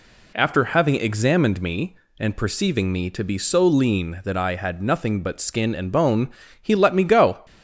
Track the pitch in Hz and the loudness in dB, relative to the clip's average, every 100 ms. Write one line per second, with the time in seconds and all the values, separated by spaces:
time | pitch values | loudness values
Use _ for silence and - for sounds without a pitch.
0 | _ - - - 139 147 - 170 147 - | _ -20 -12 -2 0 2 2 2 2 0
1 | 110 104 123 180 131 90 87 85 170 - | -2 0 2 2 2 0 -4 -4 -6 -10
2 | _ _ 107 104 107 - 202 131 95 92 | _ _ -6 -2 -4 -2 -2 0 -2 -2
3 | 90 - 98 95 - 175 180 139 127 98 | -4 -6 -6 -4 0 2 4 4 2 0
4 | 85 87 98 92 92 90 95 87 104 113 | -2 -6 -6 -2 -2 -2 -6 -4 -2 -2
5 | 117 104 87 - - 117 113 104 92 139 | -2 -4 -4 -6 -4 -2 -2 -4 -2 0
6 | 156 110 127 - - - - 208 196 185 | 2 0 -2 -8 -20 -12 -2 2 4 2
7 | 180 226 123 - - - | 4 4 4 0 -16 -20